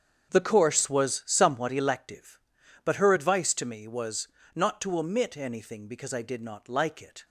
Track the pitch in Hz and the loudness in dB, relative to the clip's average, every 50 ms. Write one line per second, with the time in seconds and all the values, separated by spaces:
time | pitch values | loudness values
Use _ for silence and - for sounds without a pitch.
0 | _ _ _ _ _ _ - 185 180 - 220 208 165 151 - - - - 139 139 | _ _ _ _ _ _ 2 2 4 6 6 6 6 6 4 0 0 2 2 2
1 | 135 131 - - - - - - 190 165 135 117 123 123 131 143 139 139 127 - | 2 2 0 -6 -4 -4 4 4 4 4 4 0 -4 -2 -2 0 0 0 -2 -2
2 | _ - 107 - _ - - _ _ _ _ _ _ - - - _ 165 151 - | _ -18 -18 -18 _ -20 -20 _ _ _ _ _ _ -20 -20 -6 _ -2 0 4
3 | 196 202 190 165 135 170 196 196 156 - - - 147 120 113 107 107 110 113 120 | 6 4 4 4 4 2 0 2 0 -2 -2 -2 -4 -8 -8 -10 -12 -8 -6 -6
4 | 117 110 107 - - _ _ _ - _ _ 160 180 214 - - - 196 175 170 | -6 -4 -6 -8 -10 _ _ _ -20 _ _ 0 0 0 -2 -4 -6 -4 -2 -2
5 | 156 165 196 247 240 - - 147 139 127 117 113 104 - 117 104 104 104 123 - | -2 -2 -2 -2 -2 -2 -4 -8 -8 -8 -8 -8 -10 -12 -14 -14 -12 -14 -12 -12
6 | - 127 135 120 113 117 127 117 113 113 107 104 _ - 120 139 160 156 151 - | -10 -8 -6 -8 -6 -6 -8 -8 -8 -12 -12 -14 _ -6 -2 -2 -2 -2 -4 -10
7 | - - _ - - _ | -20 -20 _ -20 -20 _